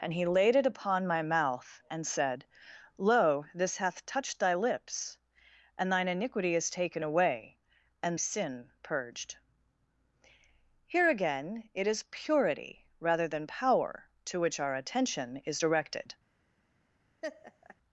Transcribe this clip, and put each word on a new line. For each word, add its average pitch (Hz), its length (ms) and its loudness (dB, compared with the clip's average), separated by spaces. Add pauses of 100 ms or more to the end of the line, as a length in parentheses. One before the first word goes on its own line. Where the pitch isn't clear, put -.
And 165 120 -4
he 175 100 0
laid 190 300 4
it 277 100 6
upon 190 400 0
my 170 160 2
mouth, 156 680 0
and 160 200 -8
said, 135 360 -2 (540)
Lo, 190 560 4
this 180 240 -2
hath 185 260 -4
touched - 360 -6
thy 180 160 2
lips; - 640 -4 (580)
and 185 160 0
thine 185 140 2
iniquity 180 480 0
is 165 160 0
taken 170 320 -2
away, 151 560 0 (420)
and 170 160 0
sin 131 560 -6 (100)
purged." - 560 -8 (1500)
Here 339 240 4
again, 180 640 -2
it 196 120 -2
is 214 220 0
purity - 800 0 (100)
rather 165 300 2
than 151 160 -4
power - 640 0 (160)
to 180 160 -4
which 170 180 0
our 139 160 -2
attention 135 720 -4
is 151 160 -4
directed. - 560 0 (1800)